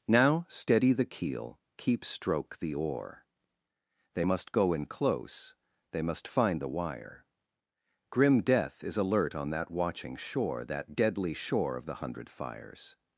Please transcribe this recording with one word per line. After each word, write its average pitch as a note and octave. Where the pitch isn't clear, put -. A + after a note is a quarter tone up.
Now, C#3
steady B2+
the A#2+
keel, A#1+
keep -
stroke -
the D#2
oar! B1+
They E2+
must F#2
go F#2+
in D2
close, -
they E2
must E2
find G2
the C2+
wire; C#2+
Grim C3+
death F#2+
is F2
alert F#2+
on D2
that D#2+
watching E2+
shore, C#2
That C#2+
deadly G2
shore D2+
of B1+
the D2+
"Hundred A#1+
Fires." A1